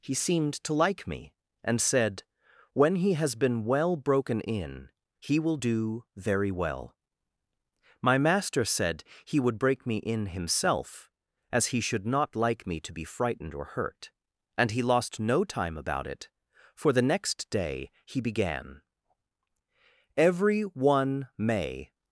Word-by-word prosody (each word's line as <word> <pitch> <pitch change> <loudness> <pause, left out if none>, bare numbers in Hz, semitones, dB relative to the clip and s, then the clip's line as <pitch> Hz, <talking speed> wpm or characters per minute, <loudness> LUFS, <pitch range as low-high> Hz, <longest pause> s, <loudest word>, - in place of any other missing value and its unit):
He 135 - -5
seemed 150 0 +1
to 155 - -2
like 170 +5 +2
me, - - -10 0.3
and 115 +1 +1
said, 105 -2 +3 0.5
"When 145 +8 +5
he 195 +2 +3
has 155 -7 0
been 115 -2 0
well 150 +9 +2
broken 135 -6 +1
in 75 -12 -7 0.3
he 145 - +1
will 160 0 0
do 115 -3 -2
very 100 0 0
well." 90 -3 -5 1.0
My 125 +2 +5
master 170 +7 +3
said - - 0 0.2
he 150 - 0
would 125 -5 +2
break 130 +2 +1
me 115 -3 -1
in 110 -1 -3
himself, 85 -2 -1 0.4
as - - +3
he 120 - +1
should 110 0 -2
not 140 +1 0
like 115 -1 0
me 85 -3 -5
to - - -11
be 80 - -8
frightened 90 -4 -4
or 70 0 -10
hurt, - - -6 0.4
and 115 -2 +3
he 125 +3 0
lost 120 -2 +1
no 120 - +2
time 85 - -4
about 75 - -5
it, - - -11 0.4
for - - +2
the - - +5
next - - 0
day 65 - -4
he - - -4
began. 95 - -3 1.3
Every 190 +7 +5
one 135 -6 +2
may 100 - -2
120 Hz, 150 wpm, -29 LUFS, 105-145 Hz, 1.3 s, When